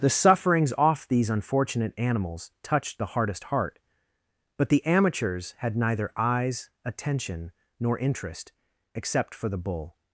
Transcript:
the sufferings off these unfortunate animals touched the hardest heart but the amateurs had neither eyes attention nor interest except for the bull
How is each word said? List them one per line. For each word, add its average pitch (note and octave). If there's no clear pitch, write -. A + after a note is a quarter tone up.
the C#3
sufferings E3+
off D3+
these A#2+
unfortunate A2+
animals G#2
touched -
the G#2
hardest G#2
heart A2+
but -
the C#3+
amateurs D#3
had A2+
neither A2+
eyes B2
attention G#2
nor A#2+
interest -
except -
for A2+
the G2
bull E2+